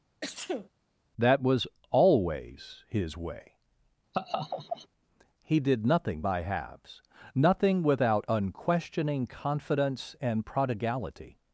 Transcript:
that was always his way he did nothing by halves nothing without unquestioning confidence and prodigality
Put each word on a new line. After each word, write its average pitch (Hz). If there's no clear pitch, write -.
that 131
was 127
always 87
his 85
way 80
he 156
did 127
nothing 117
by 90
halves 80
nothing 185
without 127
unquestioning 143
confidence 143
and 113
prodigality 117